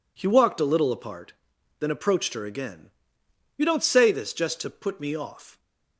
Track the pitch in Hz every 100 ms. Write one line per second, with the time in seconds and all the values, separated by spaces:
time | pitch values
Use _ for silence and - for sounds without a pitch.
0 | _ - 196 240 233 - 147 160 143 110
1 | 113 87 87 _ _ _ _ _ 147 147
2 | 208 185 - 117 104 104 127 85 82 _
3 | _ _ _ _ _ - 302 320 - 254
4 | 233 143 107 - 160 - 139 - 202 190
5 | 147 151 123 - - - _ _ _